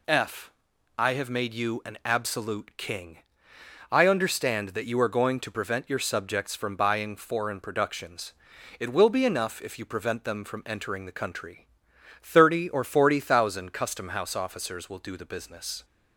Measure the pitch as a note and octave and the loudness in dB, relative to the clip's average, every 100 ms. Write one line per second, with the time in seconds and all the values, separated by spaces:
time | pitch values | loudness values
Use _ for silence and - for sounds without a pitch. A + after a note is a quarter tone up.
0 | - D3+ G#2+ - - _ _ _ _ - | 2 2 2 -6 -18 _ _ _ _ 0
1 | A#2+ C3 B2 B2 B2 A2+ A#2 A2+ - G#2 | 0 0 -4 -2 -4 -2 -4 -4 -8 -8
2 | A#2 A#2+ A#2 - A2 G#2 - - - G#2 | 0 0 0 -6 -4 -6 -8 -12 -8 -8
3 | F2 D#2+ _ _ _ - - - - C#3+ | -10 -20 _ _ _ -20 -20 -20 0 6
4 | F3+ F#3+ F#3 - C3+ A2 G2 F#2+ A#2 A#2+ | 6 6 2 2 0 0 -2 -6 -2 2
5 | A#2 A#2+ B2+ C3 - A2 G2+ A#2 - C3+ | 2 4 2 0 -4 -6 -2 -4 -2 -4
6 | - A2 F#2+ G#2 - - G#2 G2 G2+ G#2 | 0 -2 0 -4 -4 -6 -6 0 2 2
7 | G#2+ G2+ - A#2 G#2 G2 - G2 G2+ - | -2 -8 -6 -4 -2 -6 -6 -2 -2 -4
8 | E2+ E2+ - _ - - - - A#2 C#3 | -12 -14 -16 _ -20 -20 -20 -8 -2 6
9 | A3 C4 C4 D3 A2+ - - - A2 A2 | 6 6 2 2 -2 -4 -12 -12 -6 -2
10 | A#2 A2+ - G#2 G2+ G#2+ A2 G#2+ - F#2+ | -2 -2 -4 -6 -6 -10 -8 -8 -6 -8
11 | F#2 - G2 F2+ E2+ F2+ _ _ _ _ | -8 -8 -8 -8 -14 -18 _ _ _ _
12 | - - - E3+ D#3+ D#3+ F3 C3+ A#2+ D3+ | -20 -20 4 8 8 6 -2 -2 2 6
13 | C#3+ D3 - B2+ G#2+ F#2+ F2+ - B2+ - | 6 4 4 4 4 0 -8 -6 -4 -4
14 | F#2 G2 F2 G#2 F#2 - - F2+ - F#2 | -6 -6 -4 -4 -6 -8 -8 -8 -10 -10
15 | - F#2 F2 F#2 - E2+ - - - _ | -10 -10 -10 -10 -10 -12 -10 -10 -14 _
16 | _ | _